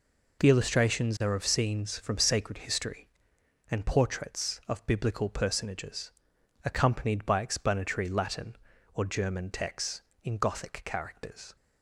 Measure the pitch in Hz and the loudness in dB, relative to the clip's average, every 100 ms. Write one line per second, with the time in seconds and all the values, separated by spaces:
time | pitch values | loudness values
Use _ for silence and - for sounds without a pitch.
0 | _ _ _ _ 139 127 - 127 113 - | _ _ _ _ 6 8 4 4 4 2
1 | 117 107 104 98 - - 110 104 101 - | 0 0 0 0 0 0 0 -2 -4 -6
2 | - 104 - 113 - 104 - - 110 - | -4 0 2 2 -2 -12 -6 -4 -4 -10
3 | - _ _ _ _ _ _ 110 - 143 | -18 _ _ _ _ _ _ -2 2 4
4 | 120 - - - - - - 117 - 107 | 4 0 -8 -6 -6 -6 -6 -4 0 0
5 | 117 - 104 - 98 - 107 95 101 - | 0 0 -4 0 0 0 -4 -8 -10 -10
6 | - _ _ _ _ _ 120 - 131 120 | -12 _ _ _ _ _ -4 2 2 4
7 | 113 104 - 98 117 - 107 98 92 - | 0 0 2 0 2 -2 0 0 0 -2
8 | 92 95 95 - 110 - - _ _ - | 0 0 -2 -6 -10 -14 -20 _ _ -4
9 | 98 110 95 92 92 - - - - - | -2 0 0 -2 -6 -6 -6 -4 -8 -8
10 | _ _ - 110 104 - - - - 87 | _ _ -6 0 0 -2 -12 -14 -6 -6
11 | 78 - - - - - _ _ | -6 -10 -14 -14 -20 -20 _ _